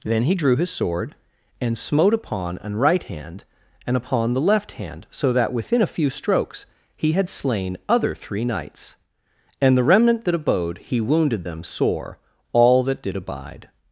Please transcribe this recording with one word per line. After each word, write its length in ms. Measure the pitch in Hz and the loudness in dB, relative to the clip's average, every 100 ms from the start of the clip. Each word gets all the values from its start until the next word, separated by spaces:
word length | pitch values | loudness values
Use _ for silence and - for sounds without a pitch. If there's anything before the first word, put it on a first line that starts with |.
Then 200 | 113 113 | 0 0
he 120 | 127 | 2
drew 200 | 185 147 | 2 2
his 160 | 123 175 | 2 0
sword 440 | - 95 85 127 - _ _ _ _ | -2 -2 -2 -4 -10 _ _ _ _
and 180 | 120 113 | -4 -2
smote 360 | - 147 190 | 0 2 2
upon 440 | 226 - 101 87 90 | 2 -4 -4 -4 -6
an 160 | 104 104 | -6 0
right 280 | 139 175 | 2 0
hand 400 | - 80 73 87 _ _ _ _ - | -4 -10 -10 -14 _ _ _ _ -2
and 120 | 123 | -2
upon 360 | - 123 113 | 0 0 0
the 80 | 123 | 0
left 320 | 165 208 - | 2 0 -2
hand, 340 | - 90 76 104 | -10 -10 -10 -14
so 240 | - 135 | -2 0
that 180 | 123 117 | 2 0
within 300 | 123 - 247 | -2 0 0
a 60 | 196 | 0
few 220 | - 143 | 0 -2
strokes 560 | - - 170 87 - - _ _ _ | -2 0 0 0 -8 -14 _ _ _
he 180 | 120 | 0
had 160 | 170 180 | 0 -2
slain 480 | - 139 107 92 90 - | -2 -2 -2 -2 -6 -2
other 260 | 233 127 | 0 0
three 320 | 78 - 101 120 | -4 -6 -4 -2
knights, 500 | 98 71 - - - _ _ _ _ _ _ | -4 -8 -14 -20 -20 _ _ _ _ _ _
and 180 | 135 127 | 4 4
the 60 | |
remnant 420 | 123 202 233 233 180 | 6 6 4 2 0
that 100 | 165 | -2
abode 420 | 147 98 85 85 | 0 0 0 -6
he 220 | - 123 | -4 -2
wounded 460 | 113 160 151 110 | 2 2 2 0
them 200 | 87 82 | -4 -8
sore 540 | - - 123 82 - - _ _ _ | -10 -2 0 0 -6 -14 _ _ _
all 320 | 120 120 127 | 4 6 6
that 180 | 127 135 | 2 -4
did 140 | - 95 | -4 -6
abide. 540 | - 71 69 - - _ _ | -6 -8 -10 -14 -20 _ _